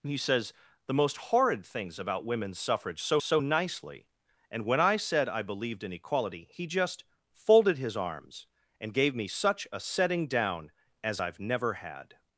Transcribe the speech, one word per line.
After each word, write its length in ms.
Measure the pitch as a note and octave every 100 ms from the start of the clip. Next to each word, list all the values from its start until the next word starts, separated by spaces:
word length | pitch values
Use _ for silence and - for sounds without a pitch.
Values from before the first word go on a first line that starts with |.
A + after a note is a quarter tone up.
He 140 | C#3+ C#3+
says 360 | - B2+ A2 _ _ _ -
the 60 |
most 240 | C3+ C#3+ -
horrid 480 | - A#3+ C4 A#2+
things 340 | F2 A#2+ F#2 E2+
about 260 | F#2+ F#2
women's 340 | A2 A#2+ G2 F2+
suffrage 420 | - A2+ F#2 E2
so 180 | - D3+
so 180 | - D#3
nicely, 680 | C#3 D#3 F3+ - D2 C#2+ _ _ _ _ _
and 160 | A#2 G#2+
when 140 | C3
I 160 | F3+ G#3+
said 320 | - D#3+ B2
I 140 | A2
believed 400 | G2+ G2+ A#2 G2+
in 80 | G2+
equality 560 | F2 - C#3 G#2 F2 E2
he 160 | - F3
just 380 | F3+ F3+ - - _ _
folded 460 | _ - A3 G3+ C#3+
his 180 | B2+ G#2
arms 500 | F2+ D2+ - - - _ _ _
and 140 | A2
gave 200 | G#2+ C#3+
me 140 | B2 G2+
such 380 | - G3+ G3+ -
a 80 | G2
setting 460 | - - F3+ F3 D3+
down 460 | A#2+ G#2 E2+ D#2+ _ _ _
as 180 | A2 G2
I've 200 | F2 E2+
never 360 | G2+ B2 A#2+
had. 400 | F#2+ F2 C#2 C#2 - _